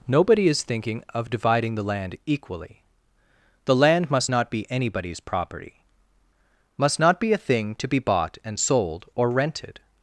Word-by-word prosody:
"Nobody 180 - +5
is 150 -3 +2
thinking 115 -1 -5
of 115 +1 -5
dividing 115 -1 +1
the 105 - -4
land 100 -3 -5
equally. 115 - -6 0.8
The 130 - +4
land 160 +5 +5
must 130 -2 +1
not 120 -1 0
be 110 -1 -6
anybody's 110 -9 -4
property; - - -7 1.0
must 145 +1 +2
not 170 +3 +5
be 225 -2 +1
a - - +4
thing 110 - -1
to 135 - -6
be 140 - +2
bought 125 - -1
and 105 -2 -8
sold 80 0 0
or 120 0 +1
rented." 135 +6 -3
120 Hz, 160 wpm, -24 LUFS, 110-145 Hz, 1.0 s, Nobody